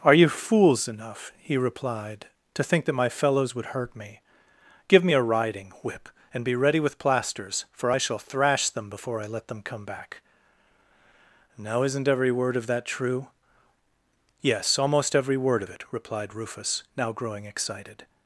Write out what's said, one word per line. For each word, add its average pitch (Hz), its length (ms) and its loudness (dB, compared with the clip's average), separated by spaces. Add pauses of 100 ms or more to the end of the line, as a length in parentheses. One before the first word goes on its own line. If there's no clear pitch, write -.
'Are 143 120 8
you 165 140 10
fools 185 580 4
enough,' 110 500 -12
he 143 200 -4
replied, 113 680 -6 (260)
'to 147 100 -2
think 165 220 0
that 131 160 0
my 123 60 4
fellows 135 460 0
would 120 140 -8
hurt 123 280 -8
me? 104 260 -16 (680)
Give 185 160 8
me 175 100 4
a 139 100 6
riding, 113 500 -2 (100)
whip, - 260 -8 (260)
and 120 120 -6
be 123 100 0
ready 143 240 4
with 147 200 -2
plasters, 110 760 -2
for 123 180 -2
I 131 80 2
shall 117 200 -2
thrash 139 520 0
them 104 200 -10
before 110 300 -8
I 104 60 -8
let 110 220 -10
them 110 120 -10
come 107 240 -12
back.' 98 360 -14 (1400)
Now 113 260 -4
isn't 135 260 -2
every 131 220 2
word 123 260 0
of 113 120 -4
that 120 180 -2
true?" 127 440 -6 (1080)
"Yes, - 380 0
almost 143 380 2
every 135 200 2
word 127 280 0
of 92 80 -10
it," - 200 -16
replied 107 440 -8
Rufus, - 480 -8 (120)
now 117 160 -2
growing 107 340 -8
excited. 104 600 -10 (180)